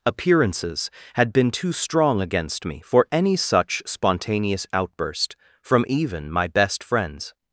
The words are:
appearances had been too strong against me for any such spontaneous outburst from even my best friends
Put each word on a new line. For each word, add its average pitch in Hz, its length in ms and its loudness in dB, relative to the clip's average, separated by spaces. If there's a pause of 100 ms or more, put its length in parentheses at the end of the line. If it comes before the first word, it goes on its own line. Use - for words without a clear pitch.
appearances 117 840 0 (240)
had 120 180 2
been 123 200 4
too 180 200 -4
strong 151 500 0
against 85 440 -4
me 71 180 -6
for 123 280 4
any 190 240 2
such - 500 0
spontaneous 101 840 -2
outburst 87 640 -4 (260)
from 123 280 2
even 101 420 -4
my 87 160 0
best 98 360 0
friends 82 500 -4 (200)